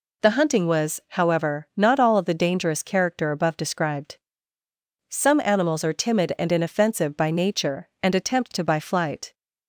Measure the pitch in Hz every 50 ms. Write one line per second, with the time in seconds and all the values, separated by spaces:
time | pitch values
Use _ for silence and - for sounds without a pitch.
0 | _ _ _ _ - 214 208 262 311 294 - 214 175 165 170 156 156 156 - -
1 | _ _ - - 175 170 170 160 160 151 147 147 147 _ _ - 202 220 262 277
2 | 254 226 220 202 175 - 170 165 175 175 185 185 - 165 156 - - - - 190
3 | 180 175 _ - 165 151 147 147 175 165 156 - 160 - - - 165 151 147 143
4 | 147 - - _ _ _ _ _ _ _ _ _ _ _ _ _ _ _ _ _
5 | _ _ - - - 262 294 294 - 208 208 196 175 170 160 156 - 160 156 -
6 | - 233 233 208 170 160 - - 170 165 175 170 170 165 - - 208 220 220 -
7 | 170 147 147 - 160 156 160 175 180 202 208 - - 147 139 170 175 _ _ _
8 | - 190 180 190 - - 254 262 240 - - - 170 160 156 156 - - - 180
9 | 170 147 139 - - - _ _ _ _ _ _ _